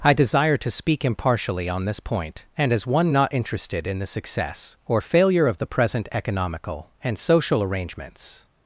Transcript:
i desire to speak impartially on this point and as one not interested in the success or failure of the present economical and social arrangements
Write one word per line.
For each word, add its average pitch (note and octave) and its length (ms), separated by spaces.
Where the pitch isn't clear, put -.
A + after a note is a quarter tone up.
i D3 100
desire C#3+ 440
to B2 140
speak - 340
impartially G#2+ 640
on F#2 160
this G#2 140
point E2+ 460
and C3+ 160
as A2+ 140
one D#3+ 240
not C#3 200
interested G2+ 540
in F#2+ 140
the G2 80
success - 680
or A2+ 120
failure F3 460
of A#2 140
the - 80
present A#2 440
economical F2+ 760
and A#2 160
social D#3+ 420
arrangements - 880